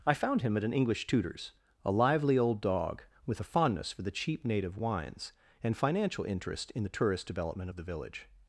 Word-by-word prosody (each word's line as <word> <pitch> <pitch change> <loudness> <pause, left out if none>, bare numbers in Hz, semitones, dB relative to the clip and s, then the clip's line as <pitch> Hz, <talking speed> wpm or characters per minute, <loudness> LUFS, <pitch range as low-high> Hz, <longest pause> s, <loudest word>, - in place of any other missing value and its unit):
I 150 - +7
found 250 - +1
him 105 -2 +1
at 105 - 0
an 110 +2 0
English 130 -6 +2
tutor's - - 0 0.3
a 100 - +1
lively 135 +6 +5
old 120 -3 +3
dog, 95 -5 -1 0.2
with - - -3
a - - -4
fondness - - +2
for - - -8
the 100 +1 -4
cheap 155 +2 -3
native 100 -4 -1
wines, 105 -11 -4 0.3
and 115 -1 +1
financial 185 +8 +1
interest 95 -3 -5
in - - -3
the 100 - -3
tourist 95 -1 0
development 90 +1 -5
of 90 0 -10
the 85 - -9
village. 85 -2 -8
105 Hz, 205 wpm, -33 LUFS, 95-130 Hz, 0.3 s, I